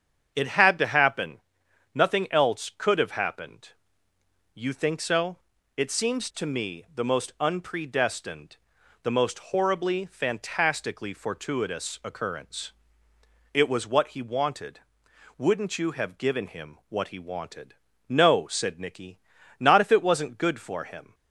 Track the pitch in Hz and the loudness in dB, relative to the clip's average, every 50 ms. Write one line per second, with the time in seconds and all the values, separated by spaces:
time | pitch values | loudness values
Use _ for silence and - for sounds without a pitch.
0 | _ _ _ _ _ _ _ 139 139 131 - 202 196 190 190 165 147 113 123 147 | _ _ _ _ _ _ _ -4 -4 0 4 6 6 6 6 4 -2 2 4 4
1 | 139 135 - - 95 82 67 - _ _ _ _ _ _ _ _ _ _ _ 135 | 4 4 4 0 -8 -8 -8 -20 _ _ _ _ _ _ _ _ _ _ _ 2
2 | 170 185 - 196 190 - - 156 139 123 107 - - - _ - - 208 202 160 | 2 2 2 -2 -2 2 4 4 4 4 2 -2 -8 -14 _ -2 2 2 2 2
3 | 127 98 - 110 101 87 - - 82 67 53 _ - - _ _ _ _ _ _ | 2 -2 -2 -4 -4 -4 -4 -6 -14 -14 -16 _ -20 -20 _ _ _ _ _ _
4 | _ _ _ _ _ _ _ _ _ _ _ 110 113 135 135 - - 151 160 156 | _ _ _ _ _ _ _ _ _ _ _ -6 -6 -6 -2 0 -2 -2 -2 -2
5 | - - 170 165 170 180 180 _ _ _ _ _ _ _ _ - 139 135 - - | -4 0 0 0 0 -2 -6 _ _ _ _ _ _ _ _ -4 -4 -2 -2 -2
6 | 220 233 254 262 - - _ - 175 151 135 127 110 98 87 82 - _ - 120 | -2 -2 -2 -2 -6 -8 _ -6 -6 -4 -4 -4 -4 -6 -8 -12 -18 _ -6 -4
7 | 120 123 131 127 - - _ _ 151 156 175 180 175 - - 170 160 135 117 135 | 0 0 0 0 0 -4 _ _ -2 -2 -2 -2 -8 -8 -8 -8 -8 -4 0 0
8 | 127 135 - - - 95 82 76 76 - - _ _ _ _ _ _ _ _ _ | 0 0 0 -6 -12 -12 -12 -12 -16 -20 -20 _ _ _ _ _ _ _ _ _
9 | _ 120 120 123 123 113 - - - - - 185 190 190 190 180 180 180 185 185 | _ 0 2 2 2 2 -2 -12 -10 -4 -2 0 2 0 0 0 -2 -4 -2 -4
10 | 190 175 - - 147 123 117 113 - - - - 170 160 151 - - 120 - - | -6 -10 -8 -4 -4 -4 -4 -6 -8 -8 -2 0 2 2 0 -2 -6 -8 -8 -6
11 | - 101 95 - - 113 98 - - - 143 127 110 87 87 80 - - - - | -8 -10 -10 -6 -6 -6 -6 -6 -6 -4 -2 -2 -2 -2 -4 -6 -8 -10 -12 -10
12 | - 104 - - 117 98 85 76 67 _ - - - - _ _ _ _ _ _ | -12 -14 -8 -6 -6 -6 -6 -8 -12 _ -12 -12 -12 -12 _ _ _ _ _ _
13 | _ _ _ _ _ _ _ _ _ _ - 143 147 127 127 120 - 107 117 147 | _ _ _ _ _ _ _ _ _ _ 2 2 2 2 2 -4 -2 2 2 2
14 | 151 - - 135 123 113 117 131 143 147 139 - - 71 _ - _ _ _ _ | 2 2 -6 -12 -10 -6 -2 -2 -2 -2 -4 -8 -14 -14 _ -18 _ _ _ _
15 | _ _ _ _ - - _ - 127 165 214 196 214 180 - - 165 165 139 127 | _ _ _ _ -20 -20 _ -2 0 0 0 0 -2 -6 -4 -4 -4 -4 -2 -4
16 | 110 95 92 _ 123 131 131 127 101 87 - 85 78 76 76 _ _ _ 107 101 | -6 -6 -6 _ -2 -2 -2 -2 -6 -8 -12 -14 -14 -14 -16 _ _ _ -4 -4
17 | 95 - - 90 85 87 90 87 82 82 - - 67 65 - _ _ _ _ _ | -4 -4 -8 -14 -10 -8 -8 -8 -8 -10 -12 -18 -18 -18 -20 _ _ _ _ _
18 | _ - 127 143 170 170 139 98 78 - - - - 98 82 82 95 90 _ - | _ -2 4 6 8 8 8 6 2 -4 -6 -4 -4 -4 -6 -6 -12 -12 _ -14
19 | 92 92 90 _ _ _ _ _ - - - _ 127 139 165 202 202 - 226 202 | -16 -16 -18 _ _ _ _ _ -20 -20 -12 _ 6 8 8 8 8 6 4 4
20 | 170 180 175 147 151 123 123 - 156 170 147 117 - - 95 85 76 - - 78 | 6 2 2 2 0 -8 -4 -2 -2 -2 -2 -4 -8 -8 -8 -8 -8 -10 -12 -16
21 | 76 - _ _ _ _ | -18 -18 _ _ _ _